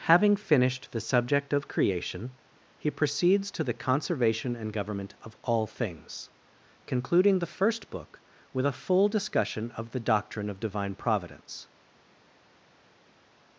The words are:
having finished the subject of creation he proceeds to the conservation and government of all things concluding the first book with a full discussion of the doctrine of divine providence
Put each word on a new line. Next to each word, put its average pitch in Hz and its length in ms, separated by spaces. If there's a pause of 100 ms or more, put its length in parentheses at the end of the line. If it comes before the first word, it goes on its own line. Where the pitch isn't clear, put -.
having 196 320
finished 127 560
the 117 60
subject 131 540
of 143 140
creation 101 640 (440)
he - 140
proceeds 180 600
to - 120
the 127 120
conservation 127 800
and 110 180
government 101 480
of - 220
all 113 240
things - 640 (560)
concluding 180 500
the 170 80
first - 460
book - 280 (320)
with 131 140
a 143 60
full 185 380
discussion 117 680
of 117 140
the 127 80
doctrine 107 500
of 98 100
divine 98 380
providence 90 720 (1900)